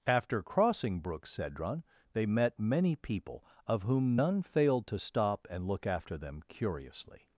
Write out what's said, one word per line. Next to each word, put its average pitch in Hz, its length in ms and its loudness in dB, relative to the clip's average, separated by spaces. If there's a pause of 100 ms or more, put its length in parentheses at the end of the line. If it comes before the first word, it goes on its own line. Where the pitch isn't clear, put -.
After 123 340 2
crossing 160 580 0
Brook 80 280 -6
Cedron, 82 560 -6 (300)
they 110 120 0
met 117 340 2
many 151 360 2
people, 120 500 -6 (220)
of 110 160 0
whom 127 340 2
none 175 280 2
failed 139 440 2
to 101 120 -4
stop 104 520 0
and 90 160 -4
look 98 200 -2
after 85 300 -2
them 73 300 -10
curiously. - 800 -6 (120)